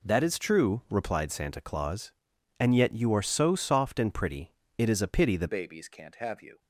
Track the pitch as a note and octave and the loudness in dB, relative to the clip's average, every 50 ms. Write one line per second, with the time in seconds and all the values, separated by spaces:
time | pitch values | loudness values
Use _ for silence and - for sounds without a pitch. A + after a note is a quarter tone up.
0 | - F#2+ G#2+ A#2+ D3+ E3+ - - - - G#3+ G3+ C#3 G2 G2 B2 - _ - G2+ | 0 2 2 2 2 0 -2 -4 0 2 4 4 4 4 2 -2 -4 _ -2 -2
1 | - - F2+ D#2 D#2 D2 - - D2+ C#2+ - - - - - D#2 D2 D2 E2+ G#2+ | 0 0 -2 -2 -2 -4 -4 -6 -6 -6 -8 -10 -12 -8 -6 -4 -4 -4 -4 -6
2 | - - _ _ _ _ _ _ _ _ _ _ B2 B2 B2 B2 B2 - - A2+ | -10 -14 _ _ _ _ _ _ _ _ _ _ 2 4 6 6 4 2 2 -2
3 | A#2+ A2+ G#2+ G#2 G2 - - - D3+ E3 F#3+ F3+ - - C#3+ C3+ C3+ - - - | 0 2 2 2 0 0 0 2 2 2 2 0 0 2 2 2 2 0 -2 -2
4 | A#2 G#2+ - - G2+ E2+ C#2+ C#2+ D2+ - _ _ _ _ _ - A#2 A2 A2 F#2+ | -2 -2 0 -2 -4 -4 -4 -8 -12 -14 _ _ _ _ _ -2 0 0 2 0
5 | G2+ F2 - - F3 B2 F#2+ E2 F2 D#2+ G#2+ G2 F2+ - E2 D#2+ E2 - - - | 0 0 2 2 2 2 2 0 -2 -4 -4 -6 -6 -8 -12 -16 -18 -18 -18 -18
6 | D#2 D2+ - - A2+ A#2 G#2 E2+ E2 C#2 - _ _ | -18 -18 -14 -10 -8 -8 -8 -10 -14 -20 -20 _ _